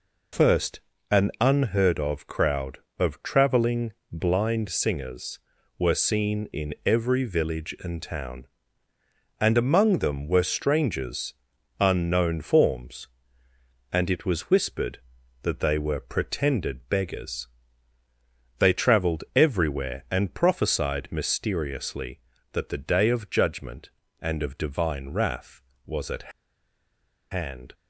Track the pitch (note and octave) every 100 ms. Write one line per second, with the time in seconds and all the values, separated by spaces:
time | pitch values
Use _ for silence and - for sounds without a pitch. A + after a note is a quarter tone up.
0 | _ _ _ - C#3 E2+ - - _ _
1 | _ G2+ G2 - B2+ C#3+ B2 G2 F#2+ D2+
2 | D2 D2 - - D#2+ C#2+ C2+ - _ -
3 | F2+ - - C#3 C3+ B2 A#2 A#2+ A#2 _
4 | _ E2 F2 F2+ A2 A2+ G2+ - - D#2
5 | C2 B1+ - - _ _ _ _ F2 D#2
6 | - G#2+ G#2 G#2 G#2+ - D2+ - - A2+
7 | A#2 B2+ B2 E2+ D#2+ D#2+ D#2+ - F2+ E2+
8 | - D#2 C2 B1+ - _ _ _ _ _
9 | _ _ _ _ A2 A2+ B2 E3 A3 E3
10 | D#2+ C#2+ D2 F2+ - - C#3+ D#3 C3+ D2
11 | B1 - - _ _ _ _ _ G2 F#2
12 | E2+ F2+ E2+ E2 - D#3 G2+ B1 A#1+ -
13 | - _ _ _ _ _ _ _ _ F2+
14 | F2+ F2+ F#2+ E2+ - F#3+ - - B1 -
15 | - - _ _ E2+ D#2 D#2 D#2 D2+ C#2+
16 | - - E2 - C#3+ B2 D2+ C2 - G2
17 | F#2 B1 A1+ - - _ _ _ _ _
18 | _ _ _ _ _ _ F#2+ F2+ - G#2+
19 | F2+ D#2+ - C3 D#3 G#2 D#2 C#2 C2 C2
20 | - F#2+ G2 - F3+ - - - C#2+ C#2+
21 | - D#2+ - - A2+ F2+ D2 C2+ - -
22 | B1+ A#1 _ _ _ F2 D2+ C#2+ C#2+ F2+
23 | A2 A#2+ G#2 - F2+ - B1+ B1+ - _
24 | _ _ E2 D#2+ D2 - D2+ C#2+ E2 C#2+
25 | C2+ F2 G#2 A#1+ - - _ _ - D#2
26 | C#2+ C2+ - - _ _ _ _ _ _
27 | _ _ _ F#2+ D2 B1+ - -